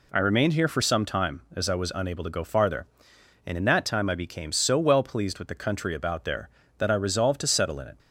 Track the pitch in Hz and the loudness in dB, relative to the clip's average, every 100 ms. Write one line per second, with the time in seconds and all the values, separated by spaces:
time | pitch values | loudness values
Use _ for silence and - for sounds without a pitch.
0 | _ - 98 110 156 160 160 - - 113 | _ 0 4 4 4 2 2 0 2 2
1 | 104 98 90 80 - - 90 90 90 95 | 2 0 -2 -4 -10 -6 -2 -2 -2 -4
2 | 92 87 82 82 82 110 104 71 - _ | -6 -4 -6 -6 0 2 2 0 -10 _
3 | _ - _ _ - 87 101 175 - 110 | _ -20 _ _ -8 -2 2 2 0 -2
4 | 101 87 87 - 78 - - 135 156 139 | -2 -2 -6 -8 -6 -2 2 2 4 4
5 | - 117 101 - 87 82 - 104 95 76 | 2 -2 -4 -4 -10 -6 -4 -4 -4 -4
6 | 85 85 - 65 - _ _ _ 107 104 | -4 -4 -4 -6 -8 _ _ _ 0 2
7 | 98 98 123 143 147 - 90 71 65 - | 2 2 2 2 0 0 0 -2 -10 -18
8 | _ | _